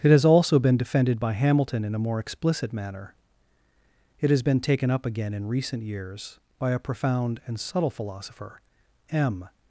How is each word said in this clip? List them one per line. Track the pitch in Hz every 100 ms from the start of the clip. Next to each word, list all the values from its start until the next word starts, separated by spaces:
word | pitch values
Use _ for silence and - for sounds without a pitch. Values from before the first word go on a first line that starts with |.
It | 151
has | 151
also | 156 165 165 143
been | 127 123
defended | 123 139 127 117
by | 117
Hamilton | 104 143 143 135 117
in | 107
a | 107
more | 113 113
explicit | - - 160 160 110
manner. | 110 98 98 98 _ _ _ _ _ _ _ _ _ _ _
It | 143
has | 143
been | 127 131
taken | 139 139 127
up | 131
again | 123 110 107
in | 104 101
recent | 127 131 120
years, | 107 101 95 101 - - _ _
by | 131
a | 127
profound | - 123 135 127 120 117
and | - 113
subtle | - 185 160
philosopher, | - 104 95 - - 104 - _ _ _ _ _
M. | 156 139 95 90 _ _